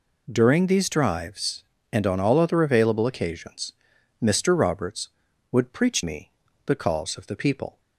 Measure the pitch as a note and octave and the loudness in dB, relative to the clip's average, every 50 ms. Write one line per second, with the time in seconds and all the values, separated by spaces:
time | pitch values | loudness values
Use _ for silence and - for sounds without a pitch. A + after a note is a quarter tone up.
0 | _ _ _ _ _ - A2 A#2 A2+ A#2+ C#3 E3+ F#3 F3+ F#3+ G3 F3+ - - D#3 | _ _ _ _ _ -4 2 4 6 6 6 4 2 2 2 0 0 0 0 0
1 | C#3 G#2+ E2+ E2+ E2+ F2 G2 - - - - - _ _ _ _ _ _ - A2 | 0 0 -2 -4 -6 -10 -12 -8 -8 -8 -8 -10 _ _ _ _ _ _ -2 0
2 | G2 G2+ F#2 F#2+ F#2+ G#2+ B2 D#3+ E3+ E3 - E3+ D#3+ D3 C3+ A2+ A2+ A2+ A2 A2 | 0 0 0 0 2 2 4 4 2 2 2 0 2 4 4 4 4 4 2 0
3 | A2 B2+ - - F#2+ E2+ E2 - - - _ - - - _ _ _ _ _ _ | -2 -4 -4 -4 -6 -6 -6 -10 -16 -20 _ -14 -14 -14 _ _ _ _ _ _
4 | _ _ _ _ - G#2+ G2 - - F3+ F3+ E3 B2+ F2+ F2 - F2 F2+ - - | _ _ _ _ 0 0 0 2 2 0 2 2 2 0 0 -4 -8 -10 -8 -12
5 | - - _ _ _ _ _ _ _ _ - B2 B2+ - - - A#3+ B3 - - | -14 -14 _ _ _ _ _ _ _ _ 0 0 0 0 -2 -2 -2 0 0 -4
6 | - E2 D#2 D2+ - _ _ _ _ _ _ _ _ - C#3+ - - F#2+ D#2+ D#2 | -6 -6 -10 -10 -14 _ _ _ _ _ _ _ _ -4 -4 -2 0 -2 -2 -2
7 | D#2 - - - - - G#2+ - - C#3+ C3 - - - _ _ _ _ _ | -4 -8 -12 -12 -10 -12 -12 -4 -2 -4 -2 -2 -8 -12 _ _ _ _ _